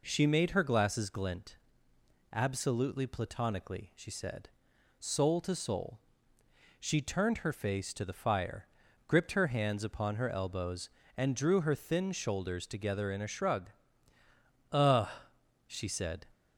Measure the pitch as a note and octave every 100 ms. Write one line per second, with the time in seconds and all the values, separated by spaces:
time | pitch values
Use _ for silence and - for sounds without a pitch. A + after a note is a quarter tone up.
0 | - - D3 D3+ F3 G3 C#3+ A#2 G#2 -
1 | G#2 G#2 F#2+ F2 - - _ _ _ _
2 | _ _ _ G#2+ C3 B2+ C#3+ A#2+ C3 C3
3 | C3 - A#2+ - A#2 F#2+ - F#2+ G2+ -
4 | - - - - - _ _ _ _ _
5 | - - D3 E3+ F#3 F3+ - F#2 - -
6 | _ _ _ _ _ _ - _ - D#3
7 | - F3 G#3+ A3+ E3 - G#2 G2 - -
8 | G2 - A#2 G2 F2+ - - _ _ _
9 | - D#3+ - G3+ E3 A#2+ G#2+ G#2 G#2+ -
10 | G#2 G#2+ B2 F#2+ F#2+ F#2 F2+ F2+ - _
11 | - - C3+ A#2+ D3 G3 D#3 C#3 - E3+
12 | F#3+ F3+ - G2 F#2 F2+ - G#2 G#2 G2
13 | G2+ G2 G#2+ - F#3+ A2+ F2+ - _ _
14 | _ _ - _ _ _ _ D3 C#3+ B2+
15 | G2 - - _ _ _ _ - G#2+ -
16 | F2 E2 - _ _